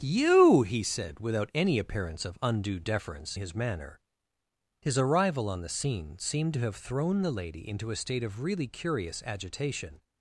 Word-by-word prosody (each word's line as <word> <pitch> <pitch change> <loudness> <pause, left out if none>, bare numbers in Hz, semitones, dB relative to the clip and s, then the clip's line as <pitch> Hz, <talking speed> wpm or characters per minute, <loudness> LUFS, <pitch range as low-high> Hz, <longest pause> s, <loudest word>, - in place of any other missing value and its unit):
"You!" 330 - +8
he 120 -2 -2
said 100 - -3
without 110 -1 -2
any 175 +3 +3
appearance 85 -6 -4
of 90 - -10
undue 105 -6 -1
deference 85 -4 -5
his 95 -3 -8
manner. 85 - -5 0.8
His 140 -3 -1
arrival 140 - +3
on 90 -2 -5
the 85 - -10
scene 90 - -3
seemed 155 +7 -1
to 130 - -2
have 115 -4 -2
thrown 160 +10 -1
the 175 -3 0
lady 85 - -8
into 110 +2 -6
a 110 - -4
state 125 -1 -3
of 115 +3 -6
really 170 -7 -2
curious 115 - -4
agitation. 95 - -6
115 Hz, 170 wpm, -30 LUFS, 95-150 Hz, 0.8 s, You